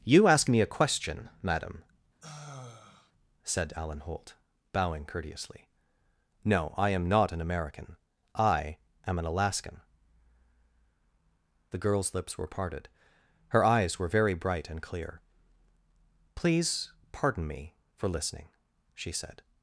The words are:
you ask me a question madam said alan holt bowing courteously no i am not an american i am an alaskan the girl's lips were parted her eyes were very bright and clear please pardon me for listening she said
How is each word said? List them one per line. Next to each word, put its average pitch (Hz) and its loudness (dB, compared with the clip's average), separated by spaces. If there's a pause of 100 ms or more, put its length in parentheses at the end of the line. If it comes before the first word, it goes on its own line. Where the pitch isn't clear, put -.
you 175 8
ask 190 6
me 117 6
a - 2
question - -2 (140)
madam 82 -4 (1600)
said 82 -4
alan 78 -8
holt 80 -12 (360)
bowing 85 -2
courteously - -12 (800)
no 90 2
i 101 2
am 87 0
not 101 4
an 82 -6
american 82 -6 (380)
i 80 2 (280)
am 90 0
an 82 -4
alaskan 95 -2 (1900)
the 92 -8
girl's 101 2
lips - -6
were - -6
parted - -8 (640)
her 107 6
eyes 110 4
were 90 -2
very 107 4
bright 87 -4
and 80 -8
clear - -10 (1120)
please - 0 (180)
pardon 113 -2
me 76 -10 (200)
for - -4
listening - -4 (460)
she - -10
said - -10 (200)